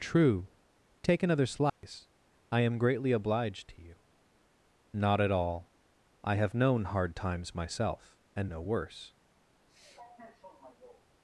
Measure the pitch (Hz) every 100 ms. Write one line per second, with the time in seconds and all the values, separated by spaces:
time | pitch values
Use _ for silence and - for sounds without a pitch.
0 | - 170 151 98 95 _ _ _ _ _
1 | - 175 180 151 131 - 143 _ - -
2 | - _ _ _ _ 120 117 117 120 127
3 | 131 117 104 110 113 98 - - 85 -
4 | _ _ _ _ _ _ _ _ _ 104
5 | 101 101 101 95 87 85 - _ _ _
6 | _ _ - 104 104 120 131 123 95 98
7 | 90 - 95 87 87 85 82 - 107 -
8 | - _ _ - 98 82 87 107 78 -
9 | - _ _ _ _ _ _ _ - -
10 | 240 - 226 _ - 294 - _ 494 -
11 | _ _